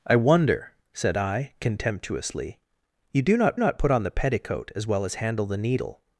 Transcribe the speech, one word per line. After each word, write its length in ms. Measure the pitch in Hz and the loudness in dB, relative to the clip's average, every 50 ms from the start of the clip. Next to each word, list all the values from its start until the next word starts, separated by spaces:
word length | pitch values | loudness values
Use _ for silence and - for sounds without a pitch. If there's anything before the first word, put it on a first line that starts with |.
| _ | _
"'I 80 | - 120 | 4 4
wonder,' 560 | 120 113 131 160 170 165 120 85 - - - _ _ _ _ _ | 4 6 6 6 6 6 4 2 0 -4 -14 _ _ _ _ _
said 220 | - - 101 85 | -2 -2 0 0
I, 360 | 101 98 98 98 120 139 - _ _ | 0 -2 -2 -2 -4 -6 -8 _ _
contemptuously, 960 | - 120 107 104 - 117 104 92 - - 98 64 - - - - - - - _ _ _ _ _ _ _ _ _ _ _ | -4 -4 -4 -2 -4 -4 -4 -6 -8 -6 -6 -6 -6 -6 -8 -8 -8 -8 -12 _ _ _ _ _ _ _ _ _ _ _
'you 100 | - 139 | -2 0
do 160 | 127 180 214 | 2 4 4
not 220 | 240 226 165 - - | 4 4 2 2 2
not 220 | 240 180 - - | 0 0 0 0
put 120 | - 139 | 2 2
on 120 | 135 117 104 | 2 2 0
the 80 | 90 | 0
petticoat 600 | _ - - 131 123 104 - - 95 65 - - - | _ 0 0 0 0 -2 -2 -4 -6 -6 -6 -8 -8
as 100 | 101 107 | -8 -2
well 180 | 110 104 98 101 | -2 -2 -2 -2
as 100 | 92 - | -4 -6
handle 300 | - 113 113 113 107 104 | -4 -4 -4 -2 -2 -2
the 100 | 98 98 | -2 -4
needle.' 440 | 101 104 117 127 123 - - - _ _ _ _ | -4 -2 0 0 -2 -2 -6 -10 _ _ _ _